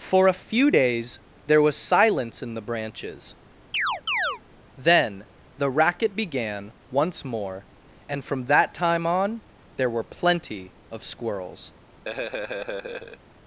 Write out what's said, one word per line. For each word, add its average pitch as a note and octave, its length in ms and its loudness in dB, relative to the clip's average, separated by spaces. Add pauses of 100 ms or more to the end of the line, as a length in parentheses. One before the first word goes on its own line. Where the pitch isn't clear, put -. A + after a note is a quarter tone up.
For F#3+ 260 4
a F#3 60 6
few C4 380 2
days B2 500 2 (260)
there D3+ 160 6
was D3+ 140 4
silence F3 680 2
in A#2 120 -6
the A2 100 -6
branches, A2 720 -8 (1400)
then C3 500 2 (320)
the C#3 120 0
racket E3+ 440 2
began A2+ 580 -4 (160)
once D3+ 360 -2
more G2+ 420 -6 (440)
and C#3+ 140 -6
from C3 220 -4
that D3+ 280 4
time E3+ 320 0
on G3 360 -2 (360)
there B2+ 120 0
were A2+ 140 -2
plenty A2 720 -2 (160)
of A2+ 100 -10
Squirrels. F#2+ 720 -6 (1800)